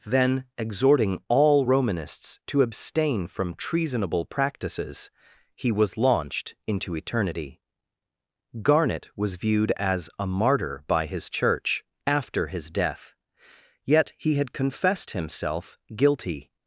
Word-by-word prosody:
Then 130 +3 +2
exhorting 110 -2 +3
all 145 +2 +5
Romanists 120 - 0
to 140 -1 +4
abstain 120 - 0
from 90 -3 -5
treasonable 120 - -1
practices, 140 0 -2 0.5
he 120 - 0
was 105 0 +1
launched 110 - +1
into 95 -5 -2
eternity. 85 - -3 1.0
Garnet 145 +1 +3
was 100 -2 -1
viewed 110 +3 +1
as 95 -4 -1
a 100 - -3
martyr 95 - 0
by 80 0 +1
his - - -3
church - - 0 0.2
after 145 -1 0
his 80 -4 -5
death. - - -3 0.7
Yet 155 +3 +4
he 155 -2 +1
had 140 -2 -1
confessed 180 +9 0
himself 85 -7 -2 0.2
guilty. 105 - +1
110 Hz, 115 wpm, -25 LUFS, 90-140 Hz, 1.0 s, all